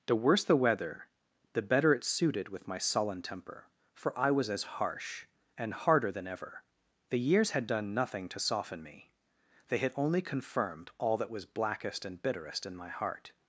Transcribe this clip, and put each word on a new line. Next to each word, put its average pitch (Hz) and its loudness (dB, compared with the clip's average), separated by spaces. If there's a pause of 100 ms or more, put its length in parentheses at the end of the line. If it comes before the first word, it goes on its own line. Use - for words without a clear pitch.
The 123 4
worse 131 6
the 165 6
weather, 113 2 (460)
the 120 2
better 135 6
it 123 2
suited 135 0
with 95 -10
my 92 -4
sullen 101 0
temper. - -12 (260)
For - -4
I 135 4
was 135 2
as 101 -2
harsh, - -4 (320)
and 113 -4
harder 135 4
than 92 -8
ever. - -10 (480)
The 123 2
years 170 4
had 123 0
done 104 -2
nothing 107 -2
to - -10
soften 95 -2
me. 73 -18 (580)
They 123 0
had 127 0
only 160 2
confirmed 104 -4
all 110 0
that 107 -4
was 104 -8
blackest 107 -4
and 92 -10
bitterest 87 -6
in 92 -10
my 87 -12
heart. - -6 (160)